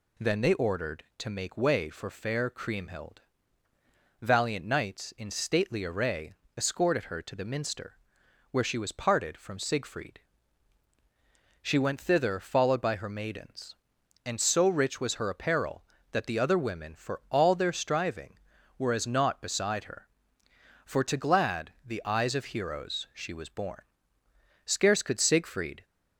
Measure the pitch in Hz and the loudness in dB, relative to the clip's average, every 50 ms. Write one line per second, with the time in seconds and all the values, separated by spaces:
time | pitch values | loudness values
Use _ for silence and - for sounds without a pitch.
0 | _ _ _ _ 113 113 104 107 113 139 135 - - 107 95 87 82 78 80 - | _ _ _ _ 0 0 0 2 2 2 2 2 2 0 0 -2 -4 -6 -8 -10
1 | - _ _ - - 120 104 95 95 90 - - 113 143 147 101 82 78 - - | -14 _ _ -10 -8 -8 -6 -6 -8 -8 -4 0 2 2 2 2 0 -4 -8 -10
2 | - 98 - - - 110 113 117 123 123 _ - - - 110 101 90 87 85 76 | -10 -10 -10 -6 -6 -2 -2 -2 -2 -4 _ -6 -6 -4 -4 -4 -6 -8 -10 -12
3 | 76 - - - _ _ _ _ _ _ _ _ _ _ _ _ _ _ _ _ | -12 -14 -16 -20 _ _ _ _ _ _ _ _ _ _ _ _ _ _ _ _
4 | _ _ _ _ 117 110 123 120 120 117 110 98 82 104 131 147 120 98 - - | _ _ _ _ 2 4 4 4 4 2 -2 -6 -4 -2 -2 -2 -2 -4 -8 -10
5 | - - - - 113 101 - - - - - 170 196 - 123 107 95 87 85 98 | -14 -14 -12 -12 -12 -8 -6 -6 -2 0 0 0 0 0 -4 -6 -6 -4 -2 -2
6 | 117 127 98 80 78 82 - _ _ _ _ - - - - - 175 175 165 113 | -2 0 -2 -4 -8 -12 -16 _ _ _ _ -4 -4 -4 0 2 2 2 2 0
7 | - - - 82 - - 101 92 95 107 131 147 147 - - - - - _ _ | -4 -6 -8 -8 -8 -10 -10 -8 -6 -6 -6 -6 -6 -6 -8 -8 -12 -16 _ _
8 | _ _ _ _ _ _ _ _ _ _ - 131 120 - - 117 107 98 - - | _ _ _ _ _ _ _ _ _ _ 0 0 0 2 -2 -4 -4 -6 -8 0
9 | - 190 202 156 - 78 - - - - 101 98 - - 151 143 - - - 82 | 2 4 4 4 0 -4 -12 -12 -14 -14 -10 -8 -4 -2 -2 -2 -2 -6 -12 -12
10 | 85 - _ - _ _ _ _ _ _ _ _ _ _ _ _ _ _ _ _ | -14 -14 _ -20 _ _ _ _ _ _ _ _ _ _ _ _ _ _ _ _
11 | _ _ _ _ _ _ _ _ _ _ _ _ _ - 151 143 131 139 139 - | _ _ _ _ _ _ _ _ _ _ _ _ _ 0 2 2 2 2 -2 -2
12 | - - 180 165 131 107 95 92 - - - 131 127 127 131 123 - 113 110 98 | 2 4 4 4 4 2 -2 -2 -6 2 4 6 6 6 4 2 2 -2 -2 -2
13 | 113 101 101 104 107 110 101 - - - _ - - - - _ _ _ _ _ | -4 -8 -6 -6 -6 -6 -8 -10 -14 -14 _ -16 -16 -16 -18 _ _ _ _ _
14 | _ _ _ _ _ 123 117 110 - - - 170 180 190 185 151 135 131 - - | _ _ _ _ _ -6 -4 0 0 2 4 6 6 6 6 4 2 2 0 -2
15 | 131 123 - - 110 98 92 - - 160 165 151 104 71 - - _ _ _ _ | -4 -4 -2 -2 -4 -4 -4 -4 -2 0 0 0 0 -2 -6 -10 _ _ _ _
16 | _ _ - 113 - - 113 110 123 147 190 185 139 110 90 82 78 80 82 - | _ _ -4 -4 -2 0 0 0 2 4 2 2 2 -2 -4 -6 -10 -14 -14 -14
17 | - - 104 - _ _ - 139 156 175 185 175 185 180 165 - - - 151 156 | -8 -8 -8 -8 _ _ 4 6 6 6 6 4 2 0 0 -2 -2 0 0 0
18 | 180 180 113 92 69 - - _ _ _ _ _ _ _ _ - 131 123 117 110 | 0 -2 -4 -6 -14 -16 -20 _ _ _ _ _ _ _ _ -2 0 0 0 0
19 | - 120 120 131 139 123 - _ - 107 - - 95 101 107 104 - - - - | 0 0 2 2 2 2 0 _ -6 -4 -4 -2 -2 -2 -2 -4 -6 -10 -16 -16
20 | - _ _ _ _ _ _ _ _ _ _ _ _ - - _ _ - - 139 | -16 _ _ _ _ _ _ _ _ _ _ _ _ -20 -20 _ _ -2 0 0
21 | 131 - - 135 - 139 170 196 170 110 90 82 78 - _ _ _ 120 117 101 | 2 2 -2 -2 2 4 4 4 4 2 0 -4 -6 -10 _ _ _ -8 -8 -6
22 | - 104 107 113 120 127 120 139 - - - 113 95 80 76 71 65 - - - | -2 0 2 2 2 2 0 -2 -4 -4 -6 -4 -4 -4 -6 -8 -8 -8 -8 -8
23 | - _ _ - - - 87 80 80 - _ - 101 92 - - _ _ _ _ | -10 _ _ -14 -12 -10 -10 -10 -12 -10 _ -6 -6 -6 -8 -12 _ _ _ _
24 | _ _ _ _ _ _ _ _ _ _ _ _ _ - - - - 202 208 208 | _ _ _ _ _ _ _ _ _ _ _ _ _ -4 2 6 8 6 6 6
25 | - - 123 - - - 156 165 165 - - 95 87 73 - - _ _ _ _ | 2 -2 0 2 4 4 4 4 2 0 -6 -6 -6 -6 -8 -14 _ _ _ _
26 | _ _ _ | _ _ _